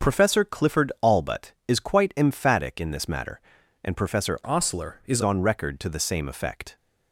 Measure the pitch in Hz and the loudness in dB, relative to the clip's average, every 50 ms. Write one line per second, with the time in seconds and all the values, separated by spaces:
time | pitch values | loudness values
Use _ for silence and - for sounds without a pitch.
0 | - 143 131 - 196 202 - 214 202 _ - - 156 151 - 156 147 127 - _ | 2 0 4 4 4 4 4 2 0 _ -2 0 0 2 2 2 0 0 -2 _
1 | - 113 107 90 73 67 53 - - - _ _ _ - 123 - _ - - 196 | 4 4 4 4 2 -2 -6 -8 -8 -16 _ _ _ -2 -2 -2 _ 2 2 2
2 | 202 190 - 139 147 143 131 - - 139 120 95 71 65 _ - 82 80 73 69 | 2 2 2 2 2 2 2 2 2 2 2 2 0 -4 _ -6 -6 -4 -4 -6
3 | - - 80 65 60 - - - _ - _ _ _ _ _ _ - - 87 - | -4 -4 -4 -4 -6 -8 -12 -14 _ -20 _ _ _ _ _ _ -6 -6 -2 -2
4 | 104 90 - 104 - - 82 - - 117 143 175 - - - 87 80 78 - - | -2 0 0 -2 0 0 -4 -4 -2 -2 -2 -2 -2 -2 -4 -4 -8 -8 -10 -16
5 | _ - 131 120 113 101 101 95 92 107 107 - - 73 69 - - 92 76 76 | _ -2 -2 0 2 2 2 2 2 2 0 0 -4 -6 -6 -4 -6 -6 -4 -4
6 | - - 95 82 73 67 67 - - 65 - _ - - - _ _ _ _ _ | -4 -2 -2 -2 -2 -4 -6 -6 -6 -6 -6 _ -16 -18 -18 _ _ _ _ _
7 | _ _ | _ _